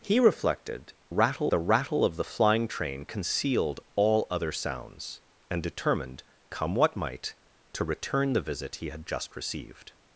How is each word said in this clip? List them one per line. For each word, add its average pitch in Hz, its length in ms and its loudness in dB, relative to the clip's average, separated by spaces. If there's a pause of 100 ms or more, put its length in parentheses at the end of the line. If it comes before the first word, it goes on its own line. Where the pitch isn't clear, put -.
He 214 160 4
reflected 78 720 2 (140)
rattle 120 440 2
the 87 80 4
rattle 123 440 2
of 90 120 2
the 80 80 -2
flying 113 440 2
train 69 380 -6
concealed 98 760 -2 (140)
all 107 360 4
other 82 200 -2
sounds, 58 680 -8 (280)
and 87 120 -2
determined, 80 640 -2 (260)
come 85 240 -2
what 135 220 2
might, 71 400 -6 (380)
to - 120 -2
return 135 480 -2
the 110 80 2
visit 71 360 -6
he 82 120 -6
had 78 160 -10
just - 300 -6
received. - 580 -10 (220)